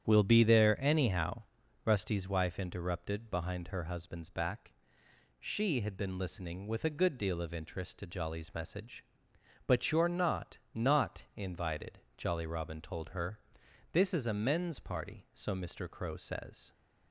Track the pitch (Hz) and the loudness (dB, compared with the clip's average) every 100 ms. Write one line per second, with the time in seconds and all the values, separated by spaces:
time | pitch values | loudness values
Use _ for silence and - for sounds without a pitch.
0 | - 107 98 117 110 113 107 107 139 156 | 6 6 8 8 10 8 8 4 2 2
1 | 123 92 82 - - _ _ _ - 104 | 2 2 -2 -4 -14 _ _ _ 2 2
2 | - 104 92 95 90 - 90 87 87 87 | 2 -2 0 0 0 -2 -6 -2 -2 -2
3 | - 104 117 90 85 90 85 95 82 85 | -2 -6 -2 -2 -2 -4 -4 -4 -4 -6
4 | - 85 82 - 85 104 - _ _ _ | -6 -10 -8 -4 -4 -4 -14 _ _ _
5 | _ - _ _ - - 214 135 104 95 | _ -20 _ _ -6 -2 0 0 -2 -2
6 | 98 92 90 - 87 90 101 110 160 147 | -4 -2 -2 -4 -6 -6 -4 -2 -2 2
7 | 185 131 101 85 85 82 80 - 87 - | 0 2 -2 0 -2 -4 -6 -8 -8 -8
8 | 87 92 80 82 80 82 80 98 110 - | -8 -4 -4 -4 -6 -6 -6 -8 -12 -18
9 | _ _ _ _ _ - - 123 - 160 | _ _ _ _ _ -12 2 2 4 2
10 | 170 175 175 90 - - _ - 120 151 | 2 2 0 0 -4 -18 _ 0 4 4
11 | 95 - - - 95 87 85 78 82 - | 2 -4 -14 -8 -6 -2 -2 -2 -6 -14
12 | _ - 98 85 82 82 80 80 - 85 | _ -4 -2 0 -2 -4 -4 -6 -6 -6
13 | 78 87 87 107 _ - - - - 165 | -4 -4 -4 -4 _ -20 -20 -20 -2 0
14 | 196 160 117 104 113 165 175 151 - 87 | 2 0 0 0 0 0 -2 -6 -6 -6
15 | 78 98 - - - 95 90 - 87 - | -6 -12 -16 -8 -4 -2 -4 -6 -8 -6
16 | 87 80 - 87 - - - _ _ _ | -6 -6 -6 -6 -8 -12 -12 _ _ _
17 | _ | _